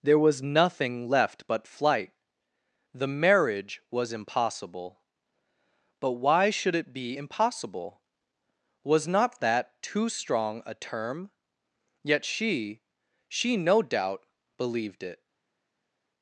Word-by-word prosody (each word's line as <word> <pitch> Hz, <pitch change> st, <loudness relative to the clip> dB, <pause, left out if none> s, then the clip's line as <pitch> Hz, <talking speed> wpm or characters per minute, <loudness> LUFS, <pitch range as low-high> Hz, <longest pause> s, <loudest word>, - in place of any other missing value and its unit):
There 150 Hz, +1 st, +7 dB
was 150 Hz, -3 st, +4 dB
nothing 145 Hz, -5 st, +2 dB
left 135 Hz, +2 st, +2 dB
but -, -, -3 dB
flight; -, -, +1 dB, 0.8 s
the 130 Hz, +1 st, -4 dB
marriage 140 Hz, -, +3 dB
was 120 Hz, -1 st, -2 dB
impossible. 100 Hz, -5 st, -5 dB, 1.0 s
But 130 Hz, -2 st, -1 dB
why 145 Hz, +11 st, +4 dB
should 195 Hz, -3 st, 0 dB
it 170 Hz, -1 st, -2 dB
be 130 Hz, 0 st, -7 dB
impossible? 215 Hz, -, -3 dB, 0.8 s
Was 155 Hz, +3 st, +2 dB
not 245 Hz, +6 st, +2 dB
that 125 Hz, +2 st, 0 dB
too 220 Hz, +2 st, -2 dB
strong 110 Hz, -, -2 dB
a 110 Hz, -, -9 dB
term? 125 Hz, -, -8 dB, 0.7 s
Yet 145 Hz, 0 st, +2 dB
she 115 Hz, -, -2 dB, 0.5 s
she 240 Hz, -1 st, 0 dB
no 190 Hz, +6 st, +5 dB
doubt 95 Hz, -, -3 dB, 0.3 s
believed 115 Hz, -5 st, -5 dB
it. -, -, -11 dB
135 Hz, 110 wpm, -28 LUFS, 115-175 Hz, 1.0 s, There